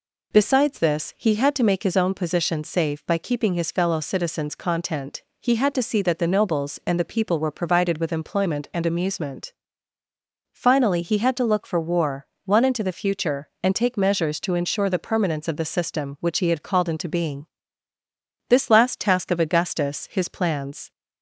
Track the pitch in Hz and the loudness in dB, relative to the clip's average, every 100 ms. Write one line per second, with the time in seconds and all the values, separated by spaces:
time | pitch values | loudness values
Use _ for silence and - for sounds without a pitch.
0 | _ _ _ 214 - 269 294 - 156 151 | _ _ _ 2 4 2 2 2 0 0
1 | - _ 226 214 269 285 226 190 185 185 | -6 _ 0 2 0 2 0 2 0 2
2 | 180 190 170 175 - 156 151 190 156 147 | 0 -2 -2 0 -2 -4 -4 -2 -2 -2
3 | - 170 - 240 208 175 165 - 175 160 | -2 -4 -2 -2 0 0 -2 0 0 0
4 | 151 185 170 - 147 - 180 170 - 151 | -2 -2 -2 -4 -6 -4 -4 -2 -2 -6
5 | 135 - _ _ - 226 277 277 226 214 | -6 -12 _ _ -2 0 0 -2 -2 0
6 | 180 165 170 190 208 151 143 - - 175 | 0 0 0 2 2 0 -4 -6 -4 -2
7 | 170 226 220 160 156 - 160 175 180 156 | -2 -2 0 0 -2 -4 0 2 2 0
8 | 160 160 - 202 196 147 - 175 165 170 | -2 -4 -2 -2 0 -2 -4 -4 -2 0
9 | 185 - 147 127 - _ _ _ _ _ | -2 -4 -6 -8 -14 _ _ _ _ _
10 | _ _ _ _ _ _ 247 269 233 175 | _ _ _ _ _ _ 2 4 2 0
11 | 170 208 240 254 240 214 - 175 160 175 | 0 0 0 0 0 0 0 -2 0 0
12 | 151 135 - _ - 208 262 247 190 - | 0 -2 -12 _ 2 4 4 0 -4 -2
13 | 202 196 175 139 143 _ 190 190 240 220 | -2 -2 -2 -4 -8 _ -2 2 0 2
14 | 190 202 156 151 - 175 175 - 196 175 | 0 2 -2 -2 -2 -2 -2 -2 0 -2
15 | - 220 190 156 156 151 156 - 170 160 | -2 0 0 0 -2 -4 -2 -2 -2 -4
16 | 139 143 170 - 170 165 - 185 170 160 | -6 -4 -4 0 0 0 0 0 0 -4
17 | 156 170 165 139 151 _ _ _ _ _ | -4 -2 -4 -6 -12 _ _ _ _ _
18 | _ _ _ _ _ 262 - 220 247 - | _ _ _ _ _ 2 6 6 6 0
19 | - 185 - 175 160 170 175 - 143 143 | 0 0 0 -2 2 2 0 -2 -2 -4
20 | - - 180 - 175 147 139 143 - _ | -6 -4 -4 -2 -2 -2 -6 -10 -18 _
21 | _ _ | _ _